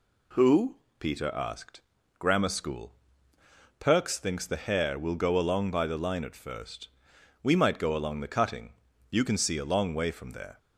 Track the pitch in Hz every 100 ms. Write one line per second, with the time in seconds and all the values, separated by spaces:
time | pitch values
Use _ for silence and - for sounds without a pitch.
0 | _ _ _ - 127 156 254 - _ _
1 | 80 71 76 - 60 - - - _ _
2 | _ _ 87 98 95 - 78 62 57 _
3 | _ _ _ _ _ - - _ - 165
4 | 175 - 98 90 - 80 - 98 78 69
5 | 82 85 87 90 87 98 98 87 82 80
6 | 87 92 71 - - 58 55 - - _
7 | _ - - _ 127 175 131 80 82 78
8 | 76 73 73 117 117 60 58 _ _ _
9 | _ 107 127 101 - 78 69 95 95 76
10 | 85 - 64 - - - _